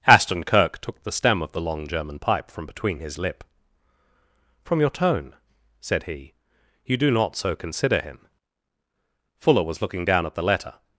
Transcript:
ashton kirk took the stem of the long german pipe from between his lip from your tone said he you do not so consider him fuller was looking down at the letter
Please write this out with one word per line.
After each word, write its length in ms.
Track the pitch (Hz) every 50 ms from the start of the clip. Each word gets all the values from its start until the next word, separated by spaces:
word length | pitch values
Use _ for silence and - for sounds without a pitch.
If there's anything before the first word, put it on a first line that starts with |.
| _
ashton 360 | - 120 101 - - 95 87 80
kirk 360 | - - 104 92 - - -
took 240 | - - - _ _
the 80 | 107
stem 300 | - - - 123 110 90
of 100 | 78 -
the 100 | - 87
long 260 | 85 82 78 76 76
german 320 | 71 85 80 76 76 73 73
pipe 300 | - - 104 78 - -
from 160 | - - 80
between 340 | 71 - - - 104 85 71
his 180 | 80 76 71
lip 260 | - 107 90 - _ - _ _ _ _ _ _ _ _ _ _ _ _ _ _ _ _ _ _ _ _ _ _ _ _
from 160 | - 175 156
your 100 | 151 143
tone 460 | - - 180 185 147 87 71 - - _ _ _ _ _ _ _ _ _
said 240 | - - 101 82 -
he 300 | 90 80 69 67 69 _ _ _ _ _ _ _ _ _ _ _
you 120 | - 127
do 140 | 120 143 143
not 260 | 117 113 110 90 -
so 180 | - - 95 82
consider 460 | - - 82 78 - - 131 113 82
him 280 | 73 73 67 - _ _ _ _ _ _ _ _ _ _ _ _ _ _ _ _ _ _ _ _ _ _ _ _
fuller 240 | - 160 143 104
was 200 | 82 80 82 -
looking 220 | 107 92 - 90 87
down 220 | 92 92 90 82
at 80 | 80 -
the 80 | -
letter 340 | 85 95 101 87 - - - _ _ _ _